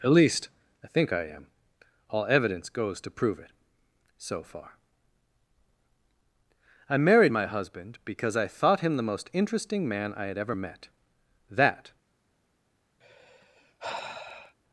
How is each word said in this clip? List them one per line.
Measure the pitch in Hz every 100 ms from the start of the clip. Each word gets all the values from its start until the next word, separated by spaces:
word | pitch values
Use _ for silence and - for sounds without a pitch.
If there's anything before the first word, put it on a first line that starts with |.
At | 127
least, | 165 143 - - _ _ _
I | -
think | 165 165
I | 90 78
am; | 76 73 _ _ _ _ _ _
all | 107 104
evidence | 139 113 90 -
goes | - 107 92
to | -
prove | - 117 92
it, | - _ _ _ _ _ _ _
so | - 90
far. | 78 - - _ _ _ _ _ _ _ _ _ _ _ _ _ _ _ _ _ _ _ _ _ -
I | 139
married | 156 226 175
my | 113 95
husband | 104 92 92 92 117
because | - 101 117 107
I | 98
thought | - 156 190
him | 165 143
the | 113
most | 101 -
interesting | 180 208 226 - 208 147
man | 101 104
I | 104 98
had | 95
ever | 104
met. | 104 92 - - _ _ _ _ _ _
That | 104 127 - - _ _ _ _ _ _ _ _ _ _ _ _ - - - _ _ _ _ - - - - - - - _ _